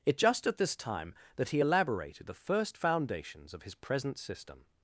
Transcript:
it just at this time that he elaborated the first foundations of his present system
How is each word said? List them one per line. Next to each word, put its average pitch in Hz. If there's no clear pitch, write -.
it 143
just -
at 226
this -
time 85
that 127
he 147
elaborated 147
the -
first 208
foundations 110
of 87
his 98
present 135
system 67